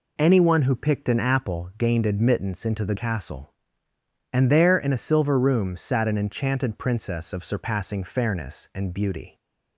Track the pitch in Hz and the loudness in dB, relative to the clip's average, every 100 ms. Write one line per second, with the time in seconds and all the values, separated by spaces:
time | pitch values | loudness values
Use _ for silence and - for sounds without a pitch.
0 | _ - 156 185 170 160 135 127 151 139 | _ 0 4 6 6 4 2 0 0 0
1 | - 117 120 131 - 85 90 - 117 117 | 0 0 2 0 0 -6 -6 -2 0 2
2 | 107 104 117 123 98 90 113 110 101 101 | 2 2 2 2 0 -4 -4 -2 -2 -2
3 | 117 110 - 67 69 _ _ _ _ _ | -2 -4 -6 -10 -12 _ _ _ _ _
4 | _ _ _ 127 127 151 175 185 139 127 | _ _ _ 0 4 4 4 2 0 -2
5 | - 156 143 135 131 127 95 87 - 120 | 0 0 2 2 2 2 -2 -4 -4 0
6 | 110 104 101 - 135 135 123 - 131 117 | 0 0 -2 -2 -4 -2 -4 -4 -4 -2
7 | - 82 - 92 - 101 - 107 - 101 | -4 -6 -6 -6 -4 -6 -4 -4 -2 -6
8 | 90 - 117 92 67 - - 95 95 92 | -4 -2 -2 -2 -6 -12 -10 -6 -6 -2
9 | 101 87 - _ _ _ _ | -4 -4 -12 _ _ _ _